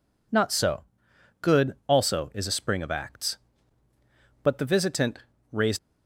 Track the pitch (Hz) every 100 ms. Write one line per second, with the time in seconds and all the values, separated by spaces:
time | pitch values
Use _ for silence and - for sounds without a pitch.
0 | _ _ _ 220 196 - 95 71 - _
1 | _ _ _ _ 170 147 135 - - 143
2 | - 85 71 104 95 - - 95 80 76
3 | 69 - - - _ _ _ _ _ _
4 | _ _ _ _ 147 131 135 190 180 -
5 | 123 - _ _ _ 107 110 104 _ _